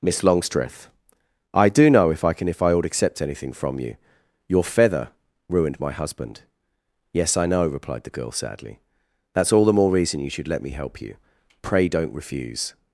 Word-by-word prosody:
Miss -, -, 0 dB
Longstreth, 90 Hz, -2 st, 0 dB, 0.6 s
I 100 Hz, +2 st, +6 dB
do 150 Hz, +9 st, +7 dB
know 90 Hz, -, +7 dB
if 80 Hz, -, -4 dB
I 85 Hz, -, +3 dB
can 90 Hz, -, -6 dB
if 85 Hz, -, -4 dB
I 85 Hz, -1 st, +4 dB
ought 85 Hz, 0 st, +1 dB
accept 90 Hz, -, -1 dB
anything 70 Hz, -2 st, -7 dB
from 65 Hz, +1 st, -6 dB
you. 60 Hz, -1 st, -9 dB, 0.5 s
Your 90 Hz, -1 st, +2 dB
feather 115 Hz, +2 st, +2 dB, 0.4 s
ruined 80 Hz, -6 st, -1 dB
my 70 Hz, 0 st, -4 dB
husband." -, -, -9 dB, 0.7 s
"Yes, -, -, +2 dB
I 85 Hz, -, +1 dB
know," 90 Hz, -1 st, +1 dB
replied 70 Hz, -2 st, -8 dB
the -, -, -13 dB
girl, -, -, -9 dB
sadly. -, -, -8 dB, 0.5 s
"That's 95 Hz, +2 st, +2 dB
all 105 Hz, -1 st, +6 dB
the 110 Hz, -, +5 dB
more 100 Hz, -2 st, +4 dB
reason 85 Hz, -5 st, 0 dB
you 70 Hz, -, -6 dB
should -, -, -8 dB
let -, -, -3 dB
me 70 Hz, -, -9 dB
help -, -, -11 dB
you. -, -, -13 dB, 0.4 s
Pray 95 Hz, -4 st, +1 dB
don't 80 Hz, -1 st, -2 dB
refuse. 65 Hz, -3 st, -7 dB
85 Hz, 190 wpm, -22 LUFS, 70-95 Hz, 0.7 s, do